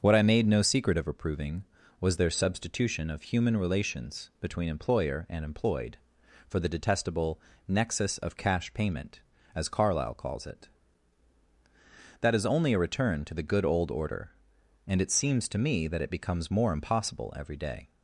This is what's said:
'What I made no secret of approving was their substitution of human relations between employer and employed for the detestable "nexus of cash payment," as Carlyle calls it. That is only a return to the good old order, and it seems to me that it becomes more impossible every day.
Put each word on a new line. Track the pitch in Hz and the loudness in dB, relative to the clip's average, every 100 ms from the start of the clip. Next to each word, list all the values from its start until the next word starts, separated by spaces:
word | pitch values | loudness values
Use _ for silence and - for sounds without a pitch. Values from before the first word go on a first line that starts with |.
'What | 104 | 6
I | 107 | 6
made | 107 113 110 | 8 6 6
no | 107 | 4
secret | 101 135 - 82 | 4 2 2 0
of | 76 | 0
approving | - 82 73 73 82 - _ - _ | -4 -4 -2 -4 -6 -10 _ -20 _
was | 92 87 | 0 2
their | 85 | 2
substitution | - 92 90 87 - 120 - 80 | 2 -2 -2 -10 -2 -2 -2 -6
of | 76 | -6
human | - 120 117 | -2 0 2
relations | 113 90 95 101 - 58 - - _ | 2 2 0 -2 -6 -10 -12 -16 _
between | - - 82 | -8 -4 -4
employer | 73 - 120 78 71 - | -4 0 0 0 -4 -6
and | 82 | -8
employed | 78 76 113 71 57 - _ _ _ - - | -8 -4 -2 -2 -6 -12 _ _ _ -20 -6
for | 95 | -2
the | 82 | -2
detestable | 80 - 98 - 82 80 80 - _ - | -2 0 0 0 -2 -2 -4 -14 _ -2
"nexus | 98 113 - 101 - | 0 0 -2 -2 -2
of | 85 | -6
cash | - 101 92 - | -2 0 0 -2
payment," | - 104 73 - - _ _ _ | -4 -2 -2 -8 -18 _ _ _
as | 85 76 | -6 -4
Carlyle | - 107 80 58 | 0 2 2 -2
calls | - 65 71 - | -6 -8 -8 -10
it. | - - _ _ _ _ _ _ _ _ _ _ _ - - - - | -16 -20 _ _ _ _ _ _ _ _ _ _ _ -20 -20 -20 0
That | 120 | 2
is | 113 95 | 4 4
only | 151 156 | 4 4
a | 101 | 4
return | 82 - 127 78 | 2 2 0 0
to | 73 | -4
the | 80 | -6
good | 78 101 | 0 2
old | 90 85 85 | 4 2 2
order, | 67 78 50 - _ _ _ _ _ - | -2 -4 -6 -10 _ _ _ _ _ -2
and | 95 | 0
it | 95 | 2
seems | - 139 131 - | 0 2 0 0
to | 104 | -2
me | 143 104 78 | 0 0 -2
that | 82 | -2
it | 73 | -4
becomes | 87 - 87 82 | -4 -2 -4 0
more | 98 117 | 0 2
impossible | 76 - 113 - - 53 - | -2 -2 -2 -2 -8 -10 -10
every | 73 71 | -12 -8
day. | 76 57 - _ | -8 -8 -14 _